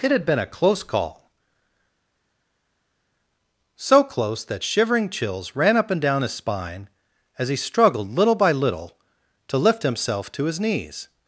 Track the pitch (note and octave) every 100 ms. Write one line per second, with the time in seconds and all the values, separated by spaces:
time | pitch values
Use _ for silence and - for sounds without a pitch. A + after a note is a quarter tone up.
0 | C4+ C4+ E3+ C#3 F#2+ - F#3 F#3+ - A2
1 | E2 - _ _ _ _ _ _ _ _
2 | _ _ _ _ _ _ _ _ _ _
3 | _ _ _ _ _ _ _ _ - C4+
4 | C#4 - G#2+ A2 - G2+ - - A3+ A#3+
5 | G3+ - G#2+ F#2+ F2+ C3 E3+ A#3 A3 F3
6 | C#3+ C#3 B2 - - G2+ F2 F2+ G2+ _
7 | _ _ _ - B2+ C#3 - - A3 A#2
8 | G2 B2+ A3 G#3+ F#3+ C#3 C3+ E2+ E2+ _
9 | _ _ _ _ - C3+ F#3 A3+ C#3 A#2
10 | - G2+ - - D3+ E3 A3 G3 D2+ -
11 | - _